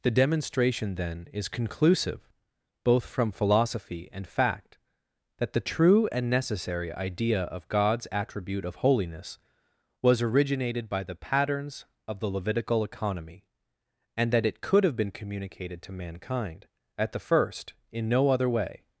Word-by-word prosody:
The 125 - +3
demonstration 125 - +2
then 85 -1 -6
is 105 -2 -4
conclusive, 155 +9 +1 0.5
both 120 0 +4
from 120 -4 -1
philosophy 105 -4 +1
and 95 -1 -9
fact, - - -1 0.6
that - - -3
the - - +3
true 195 +7 +5
and 125 -1 -1
necessary' 90 -9 -1
idea 95 +2 -1
of 90 -2 -9
God's 105 +3 +2
attribute 100 -2 -4
of 90 0 -6
holiness 100 -12 0 0.6
was 125 -1 +5
originated 120 -2 +1
by 95 -1 -2
the' 90 -1 -9
patterns" 140 +1 0 0.2
of 110 -2 -6
the 105 -1 -2
Levitical 110 +4 0
economy, 95 -3 -6 0.7
and 115 0 +2
that 115 -2 +4
it 110 - -1
could 200 +1 +5
have 170 -9 +3
been 110 -3 -1
communicated 95 -4 -9
to - - -13
mankind, 90 +3 -7 0.3
at - - -1
the - - -5
first, - - 0 0.2
in 115 0 -4
no 130 +4 +4
other 130 -1 +3
way. 115 -7 -3
110 Hz, 145 wpm, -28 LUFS, 95-125 Hz, 0.7 s, true